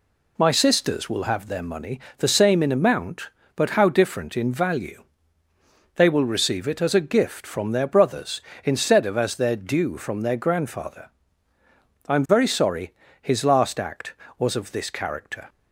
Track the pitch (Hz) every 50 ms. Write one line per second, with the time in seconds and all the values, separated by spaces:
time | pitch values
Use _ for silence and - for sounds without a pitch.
0 | _ _ _ _ _ _ _ - 160 165 139 - - 269 254 - - - - -
1 | - - 113 101 92 113 113 101 98 107 101 92 87 85 82 80 78 95 131 131
2 | - - - _ - 135 - - 202 202 190 175 156 143 131 127 165 233 240 135
3 | 87 92 180 - - - _ _ _ _ _ - 156 - - 214 208 185 - 185
4 | 185 - - - 82 76 - 123 117 123 123 135 175 185 175 131 92 71 - -
5 | - _ _ _ _ _ _ _ _ _ _ _ _ _ _ _ _ _ _ -
6 | 175 175 151 147 135 117 110 98 - - 110 92 90 139 156 - 170 165 - 196
7 | 160 - - 226 143 - - - - - - 120 104 107 113 123 139 135 - 196
8 | 196 131 - - - - - - _ - - - _ 143 135 127 - - 226 208
9 | 139 101 98 117 117 107 - - 127 120 117 107 95 92 139 165 175 120 80 -
10 | - - 104 104 110 120 127 117 - 165 175 180 151 120 - 101 90 - - -
11 | - _ _ _ _ _ _ _ _ _ _ _ _ _ _ _ _ _ _ _
12 | _ - 143 147 139 - 202 226 262 247 - - 135 98 87 82 92 - _ _
13 | _ _ _ _ _ - 131 110 135 143 139 131 120 - - - 98 82 - _
14 | - - - _ - - - _ 123 120 - 120 98 - - 104 - - - -
15 | 95 82 73 76 _ _ - - - - _ _ _ _